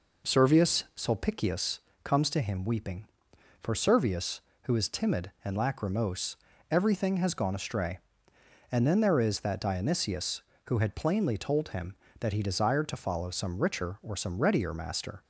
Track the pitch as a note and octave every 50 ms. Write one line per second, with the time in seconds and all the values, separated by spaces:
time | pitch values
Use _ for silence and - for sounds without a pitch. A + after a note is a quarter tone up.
0 | _ _ _ _ - - - C3+ C3 C3 D3+ D#3+ E3+ E3 - - - - _ -
1 | - - A2+ G#2 - - G#3+ - - F#2+ F2+ F#2 - - - - _ _ _ _
2 | _ - C#3+ C#3+ D3+ C#3+ - D#3+ A2+ G2+ G2 F#2 F#2 G#2+ A#2 A2 - G2 F2+ F#2+
3 | G#2+ _ _ _ _ _ - _ _ - - _ - - A2 - - - A3+ B3
4 | D#3 G#2 F#2 E2+ - - - - _ _ _ _ _ - A#2+ A2+ G2 - - -
5 | A3 A3 D3 F2+ F2 G2 _ _ - G#2 F#2+ G2+ A#2 C3+ C3 - - G2 F#2+ A2
6 | A#2 F#2+ F2+ - - - - _ _ _ _ _ _ _ D3+ F3+ F#3+ A3 G#3 -
7 | - F#3+ G3 F3+ F3+ F#3 - - G#2+ F#2+ F#2+ G2 - - - A2 F2+ E2+ F2+ -
8 | _ _ _ _ _ _ _ _ _ _ - - _ _ - A#2+ A#2+ C#3 F3 G#3+
9 | A3 G3+ E3+ C3 A2+ A2 G2+ - - G#2 G2 F#2 - G2+ F#2+ F2+ F#2+ C3+ F3 -
10 | - G#2+ F#2 E2+ - - - - _ _ _ _ _ - C3 G#2+ A2 G#2 - -
11 | - D#3 F#3 A3 G#3 D3 A2 F#2 - - D3 D3+ D#3 - - F#2 E2+ F#2 - _
12 | _ - _ - - A2 G2+ G#2+ G2 G2 F#2 - G#2+ A2 C3 D3 D3+ - - -
13 | - G2 F2+ E2+ F2 F2+ - - - F#2 F2 F#2+ C#3+ F#3+ - - F2+ F2 F#2 -
14 | - A2 G2+ - - G2+ F2 F#2+ C3+ G3 G#3+ C#3 F#2+ E2 E2 E2 E2 D#2+ D#2+ -
15 | - - - - _